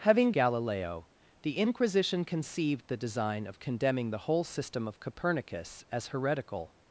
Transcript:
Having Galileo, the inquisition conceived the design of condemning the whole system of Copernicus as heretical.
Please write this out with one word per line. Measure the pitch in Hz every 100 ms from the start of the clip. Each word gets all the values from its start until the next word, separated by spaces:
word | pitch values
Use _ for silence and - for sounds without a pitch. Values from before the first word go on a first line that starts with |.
Having | 208 220 247
Galileo, | 170 123 120 117 98 87 85 - _ _ _
the | 156 139
inquisition | 214 240 240 190 185 180
conceived | 175 165 147 - 151 139 -
the | 120
design | 120 110 107 107 101
of | 98
condemning | - 120 135 131 117
the | 107 -
whole | 165
system | 170 - 131 127 110
of | -
Copernicus | - - 175 165 - 90 - - -
as | 123 -
heretical. | 135 135 147 - 98 80 _ _